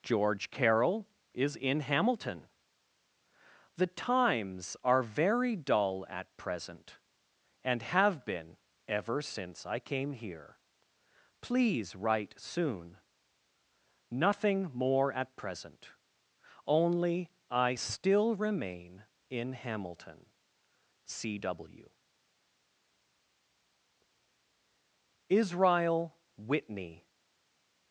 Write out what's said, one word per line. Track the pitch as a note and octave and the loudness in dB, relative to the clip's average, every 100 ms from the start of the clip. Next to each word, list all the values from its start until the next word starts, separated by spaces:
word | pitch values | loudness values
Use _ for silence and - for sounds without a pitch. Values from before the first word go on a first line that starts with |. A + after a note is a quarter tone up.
George | - A2 G#2 G#2 - | 2 2 4 0 -6
Carroll | - A#2+ A2+ C3 G#3+ G3+ _ _ | 2 4 6 4 0 -6 _ _
is | B2 C#3+ | -2 -2
in | D3 C3 D3 | 0 -2 -2
Hamilton. | C3 C#3+ G#3+ A#3+ B2 F2 - _ _ _ _ _ _ _ _ _ - - _ | 0 2 2 0 -4 -8 -12 _ _ _ _ _ _ _ _ _ -20 -20 _
The | - F3+ | -2 -2
times | - - B3+ A#3+ B2 G2 F#2 - - | -2 0 4 4 2 -2 -8 -10 -4
are | B2+ C3 | 2 4
very | A#2 G#2+ F3 A#3+ B3 | 2 0 2 2 0
dull | G#3 C#3 A2+ G2 F#2+ F#2 | -2 2 4 4 0 -6
at | F2+ - - | -10 -10 -10
present, | G2+ F2+ - E2+ - - _ _ _ _ _ _ | -6 -6 -8 -14 -18 -20 _ _ _ _ _ _
and | C3 B2 | -4 -4
have | A2+ F3+ G3+ D#3+ | 0 2 2 0
been | A2 F2+ D#2+ F#2 _ _ - | -6 -6 -8 -20 _ _ -4
ever | G#2 G2+ C3+ | -4 -2 -4
since | D3 - F2+ E2+ | -4 -8 -8 -10
I | F2 A#2 | -8 -8
came | - C3+ C#3 | -4 -4 -4
here. | B2+ A2 D#2+ D2 - _ _ _ _ _ _ _ _ | -6 -10 -10 -16 -20 _ _ _ _ _ _ _ _
Please | - B3 A#3+ C#3 G2 | -2 2 2 2 -4
write | F#2+ A2 A2 G2+ - | -2 2 2 0 -12
soon. | - - D#3+ F#2+ E2+ G2 _ _ _ _ _ _ _ _ _ _ _ | -6 0 0 -2 -8 -18 _ _ _ _ _ _ _ _ _ _ _
Nothing | B2 F3 G3+ G#3+ G3 F3+ | 2 2 2 2 2 -2
more | B2 C3 C3+ C3+ | -2 2 4 2
at | B2+ C3 - | 0 -6 -6
present, | G2+ F2+ E2 C#2 - - _ _ _ _ - - | -8 -8 -12 -18 -20 -20 _ _ _ _ -20 -12
only | - D#3 E3+ F3 F3 F3 E3+ _ _ | 2 2 4 2 2 0 -4 _ _
I | B2 B2 | 0 2
still | B2 - - F#3+ G3+ A3+ | 0 -6 -2 2 4 2
remain | G3 G#3+ G3+ G2 F2+ F2 F#2 - _ _ | 0 -2 -2 -4 -8 -12 -18 -20 _ _
in | B2 B2 | -6 -6
Hamilton, | B2+ B2 A2 F2+ F2 - E2 E2+ _ _ _ _ _ _ _ | -6 -6 -6 -6 -10 -16 -20 -20 _ _ _ _ _ _ _
C | - - A2+ | -14 -8 -6
W. | G#2 G2 F2 E2+ E2+ - _ _ _ _ _ _ _ _ _ _ _ _ _ _ _ _ _ _ _ _ _ _ _ _ _ _ _ _ _ _ _ _ _ _ | -4 -4 -6 -10 -18 -20 _ _ _ _ _ _ _ _ _ _ _ _ _ _ _ _ _ _ _ _ _ _ _ _ _ _ _ _ _ _ _ _ _ _
ISRAEL | G3 G3+ F3 F#3+ F3 E3+ E3 E3 _ _ - | 2 2 4 6 6 4 2 -2 _ _ -14
WHITNEY. | G#2+ D3 - G2+ F2 E2 _ _ _ _ _ _ _ _ _ | -2 -2 -2 -8 -8 -14 _ _ _ _ _ _ _ _ _